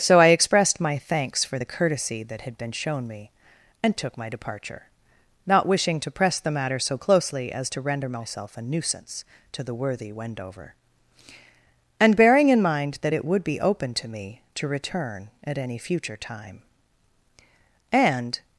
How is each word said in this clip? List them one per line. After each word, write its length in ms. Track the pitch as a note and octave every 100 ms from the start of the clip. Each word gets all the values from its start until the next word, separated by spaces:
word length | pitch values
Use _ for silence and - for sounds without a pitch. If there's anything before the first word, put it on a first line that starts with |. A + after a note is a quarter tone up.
So 180 | - F3+
I 100 | E3
expressed 500 | E3 - G#3 G3 -
my 180 | E3 C#3+
thanks 480 | - E3 B2+ -
for 140 | - C3
the 80 |
courtesy 580 | B2 - E3+ C#3+ - A2+
that 200 | A2+ A2
had 140 | - A#2
been 140 | A#2
shown 380 | - D#3 C#3+ A#2+
me, 240 | G#2+ G#2+ _ _ _ _ _
and 140 | A3+ G#3
took 200 | C3 -
my 120 | A2+
departure, 540 | A2+ - G#2+ - - _ _ _ _ _ _
not 220 | - G3 -
wishing 320 | F#3+ - D#3
to 120 | C#3+
press 280 | - F#3+ -
the 140 | D#3+
matter 260 | D3 C3 C3
so 180 | -
closely 560 | C3 - F#3+ - C#3 B2
as 160 | B2+ C3
to 100 | -
render 260 | C3+ C#3+ C3+
myself 520 | A#2+ A2+ - G2+ -
a 20 |
nuisance 640 | A#2 D#3+ - - - - - _ _
to 100 | -
the 100 | B2
worthy 380 | A#2 C3+ B2 G#2+
Wendover, 640 | G#2+ A2+ G#2+ F#2 F#2 D2+ _ _ _ _ _ - - _ _ _ _ _ _
and 160 | A3
bearing 340 | G#3 A3+ C4+ C#4+
in 120 | B3
mind 380 | F#3 D3 C#3+ -
that 140 | D3+
it 100 | D#3
would 180 | D3+ G3
be 200 | E3 C#3+
open 320 | - - B2+
to 160 | A#2 A#2
me 320 | A2 G2 A2+ _
to 120 | - D3
return 600 | C#3 - F#3 C3 G2+ G#2 _
at 120 | - C#3
any 200 | B2+ A#2
future 400 | - A#2 - G#2+
time. 420 | - A2 G#2+ F#2+ _ _ _ _ _ _ _ _ _ _ _ _ _
And 480 | - F#3 B2+ A#2+ - _